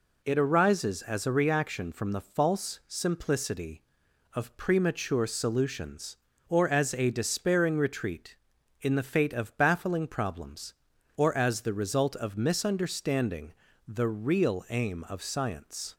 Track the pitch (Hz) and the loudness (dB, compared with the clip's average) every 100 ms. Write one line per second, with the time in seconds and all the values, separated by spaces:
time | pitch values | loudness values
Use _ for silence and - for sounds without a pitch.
0 | _ _ - 143 139 165 190 190 107 92 | _ _ -2 2 4 6 6 4 0 -4
1 | - 107 135 131 147 156 151 - 87 - | -4 -2 0 2 4 2 -2 -4 -6 -4
2 | 101 101 - - 151 196 - - _ - | -2 -4 -4 2 2 2 -4 -12 _ -4
3 | 180 170 - 139 - 92 82 78 _ _ | -2 -2 0 -2 0 -6 -8 -12 _ _
4 | _ _ _ - - - - 185 180 - | _ _ _ -8 -8 -6 2 4 2 -2
5 | - 131 113 - 120 117 135 - 76 71 | -2 0 0 -2 0 0 0 -2 -10 -10
6 | - - _ _ _ 170 175 143 143 123 | -14 -16 _ _ _ 2 4 2 2 0
7 | 127 123 107 - 180 180 165 156 139 - | 0 0 -2 -2 2 4 4 2 0 -2
8 | 107 82 - - _ _ _ _ 139 139 | -6 -6 -14 -20 _ _ _ _ 0 0
9 | 135 160 147 120 110 - 147 175 190 170 | 0 0 2 0 -6 4 4 4 0 -2
10 | 160 - 101 85 71 73 - _ _ _ | -2 -2 -4 -4 -14 -14 -16 _ _ _
11 | _ - 151 139 123 110 117 101 98 135 | _ 0 2 4 2 0 -2 -2 0 2
12 | 139 - 110 101 131 175 208 190 175 - | 0 0 -6 0 0 0 -2 -2 -2 -4
13 | - 135 117 82 78 - _ _ - 113 | -2 0 0 -4 -10 -18 _ _ -12 -2
14 | 117 107 113 190 151 92 - 120 113 87 | -2 0 0 2 2 0 -4 -2 -2 -4
15 | 80 95 - 143 127 78 - - - | -8 -10 -6 -4 -4 -6 -12 -12 -10